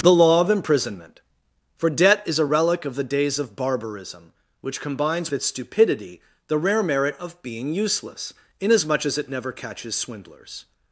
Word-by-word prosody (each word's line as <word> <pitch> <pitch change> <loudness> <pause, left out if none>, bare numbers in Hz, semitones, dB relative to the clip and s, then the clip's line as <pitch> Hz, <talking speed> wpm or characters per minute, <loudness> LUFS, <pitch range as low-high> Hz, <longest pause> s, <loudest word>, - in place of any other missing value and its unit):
The 180 - +8
law 170 -1 +7
of 175 - 0
imprisonment 145 - -1 0.6
for 165 - +1
debt 195 +6 +5
is 160 -1 0
a 155 - +4
relic 160 +3 +1
of 135 -3 -6
the 140 - -2
days 140 +1 0
of 130 -8 -5
barbarism, 105 -10 -6 0.3
which 135 0 -6
combines 155 +4 -2
its 140 - -1
stupidity 115 - 0 0.3
the 155 - +1
rare 200 +7 +2
merit 145 -5 0
of 175 0 -12
being 125 +5 -6
useless, 210 +2 -3 0.3
inasmuch 190 -8 +3
as 145 - 0
it 150 -2 -5
never 130 -1 -5
catches 115 -2 -8
swindlers. 110 -6 -8
145 Hz, 165 wpm, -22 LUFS, 130-170 Hz, 0.6 s, The